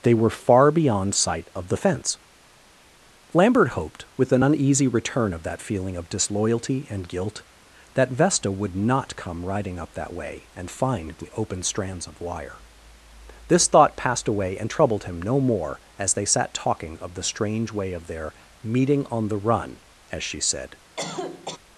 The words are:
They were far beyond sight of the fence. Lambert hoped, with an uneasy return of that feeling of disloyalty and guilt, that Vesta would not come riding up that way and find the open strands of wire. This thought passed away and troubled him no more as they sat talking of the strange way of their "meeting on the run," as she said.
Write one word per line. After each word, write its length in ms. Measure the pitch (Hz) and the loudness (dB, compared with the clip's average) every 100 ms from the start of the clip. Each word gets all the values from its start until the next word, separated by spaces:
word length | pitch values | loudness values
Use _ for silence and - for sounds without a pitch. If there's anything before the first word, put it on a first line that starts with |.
They 100 | 123 | 6
were 180 | 117 113 | 6 4
far 400 | - - 123 143 | 2 6 8 8
beyond 420 | 156 147 104 95 | 6 2 2 0
sight 360 | - - 82 - | 0 0 -4 -8
of 140 | 98 87 | -12 -4
the 100 | 101 | 0
fence. 400 | 196 - - - - - - _ - _ - _ - _ - | 0 0 -6 -8 -14 -20 -20 _ -20 _ -20 _ -20 _ -2
Lambert 360 | 165 208 247 151 | 4 4 6 2
hoped, 360 | - 78 - - - | 0 -8 -12 -14 -2
with 140 | 127 | 2
an 120 | 127 | 4
uneasy 460 | 131 151 139 139 135 | 4 4 4 4 4
return 460 | 113 - 135 110 | 2 0 0 0
of 100 | 82 | -2
that 180 | 82 85 | -6 -8
feeling 360 | - 101 92 90 | -4 -4 -4 -6
of 120 | 87 | -8
disloyalty 760 | 98 - 104 110 117 - 135 143 | -4 -2 0 2 0 -2 -4 -4
and 200 | 101 85 | -8 -6
guilt, 360 | 90 95 - - - - - - | -4 -6 -8 -20 -20 -20 -20 -4
that 160 | 127 127 | 0 0
Vesta 400 | 127 185 - 101 | 2 2 2 -2
would 240 | 98 101 | -2 -4
not 400 | 90 110 135 - | 0 2 0 -2
come 300 | - 95 85 | -10 -10 -8
riding 340 | 90 98 95 87 | -6 -4 -6 -8
up 160 | 80 | -10
that 180 | - 78 | -10 -10
way 380 | 87 73 73 - | -10 -10 -12 -16
and 140 | - 95 | -14 -12
find 460 | - 131 113 80 | -4 -2 -2 -6
the 140 | 80 82 | -12 -10
open 300 | - 107 95 | -6 -6 -4
strands 440 | 87 - 95 92 - | -4 -4 -6 -8 -12
of 140 | 78 | -10
wire. 400 | 87 82 69 - - - - - - - - - - | -8 -8 -10 -16 -20 -20 -20 -20 -20 -20 -20 -20 0
This 200 | 175 - | 2 6
thought 280 | 170 147 | 6 6
passed 320 | - 131 120 - | 4 -2 -2 -2
away 300 | 104 92 95 | -2 -2 -4
and 120 | 107 | -6
troubled 360 | - 143 104 | 2 2 2
him 180 | 98 87 | -4 -6
no 160 | 95 139 | 0 2
more 400 | 127 104 76 62 - - | 2 0 -2 -8 -14 -6
as 180 | 98 | -2
they 100 | - | -2
sat 280 | 101 123 - | 0 0 0
talking 460 | - 127 - 78 85 | -4 -2 -2 -6 -10
of 160 | 90 | -10
the 80 | 87 | -8
strange 480 | - - 107 110 110 | -8 -4 -2 -2 -2
way 220 | 104 95 | -4 -4
of 140 | 87 85 | -6 -8
their 280 | 80 78 - - - | -8 -8 -12 -20 -14
"meeting 440 | 110 123 135 143 135 | -2 2 4 2 0
on 220 | 117 107 | -2 -2
the 80 | 104 | 0
run," 420 | 104 110 69 58 - - - | 2 0 0 -14 -20 -20 -12
as 120 | 82 | -8
she 180 | - 76 | -8 -4
said. 360 | - 71 64 - - - - - 339 - - - _ | -4 -4 -10 -16 -18 -12 -10 -8 -10 -12 -16 -16 _